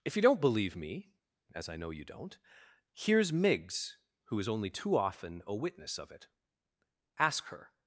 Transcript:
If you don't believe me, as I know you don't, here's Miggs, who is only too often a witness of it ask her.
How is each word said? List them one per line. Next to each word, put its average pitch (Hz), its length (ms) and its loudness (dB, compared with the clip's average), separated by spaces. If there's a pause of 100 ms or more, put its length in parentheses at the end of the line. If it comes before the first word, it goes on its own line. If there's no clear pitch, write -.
If - 120 -4
you 208 60 4
don't 233 200 6
believe 110 340 4
me, 92 380 -8 (400)
as 82 160 -8
I 80 80 -8
know 82 120 -6
you 76 140 -10
don't, 131 340 -14 (540)
here's 214 400 4
Miggs, 156 680 0 (260)
who 110 140 -4
is 98 100 -2
only 110 220 -2
too 190 280 -2
often 87 480 -4
a 101 100 -4
witness 127 420 -6
of 76 140 -12
it - 160 -20 (920)
ask 151 260 0
her. - 260 -16 (140)